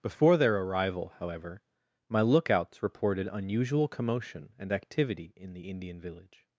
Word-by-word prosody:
Before 165 Hz, +3 st, +5 dB
their 115 Hz, -, +4 dB
arrival, 95 Hz, -1 st, -2 dB
however, 85 Hz, +2 st, -9 dB, 0.5 s
my 110 Hz, -2 st, +2 dB
lookouts 120 Hz, -, +3 dB
reported 95 Hz, -2 st, -2 dB
unusual 125 Hz, +9 st, -1 dB
commotion 115 Hz, -, -5 dB
and 95 Hz, +1 st, -9 dB
activity 100 Hz, -, -3 dB
in 95 Hz, 0 st, -16 dB
the 90 Hz, +1 st, -14 dB
Indian 90 Hz, -2 st, -11 dB
village. 90 Hz, +2 st, -16 dB
95 Hz, 135 wpm, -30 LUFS, 90-115 Hz, 0.5 s, Before